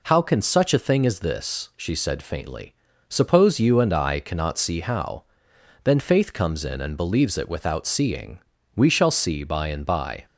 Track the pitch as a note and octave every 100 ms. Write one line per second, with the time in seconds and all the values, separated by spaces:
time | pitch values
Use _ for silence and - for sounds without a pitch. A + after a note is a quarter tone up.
0 | - E3 E3+ A#2 - F3+ F#3 C3+ - C3+
1 | B2+ G2+ E2 G#1+ - - - _ - E2
2 | - C#2 - C#2+ - B1 - _ _ _
3 | _ - F3 F3 G3+ - A2+ A#2+ A#2 D#2+
4 | C#2+ C#2+ - E2+ D#2+ - - E2 A#2+ A#2
5 | B1+ G#1 _ _ _ _ _ _ - C#3+
6 | - F3+ G3 - E2+ D#2 D2 C2+ C#2+ D2+
7 | F2 A2+ C3+ - B1 E2 E2+ D#2 - -
8 | C#3+ C#2 G#1 - _ _ _ - D3 -
9 | E3 - - D2 C#2 D2+ D2+ D2 C#2+ F2
10 | C2+ G1+ _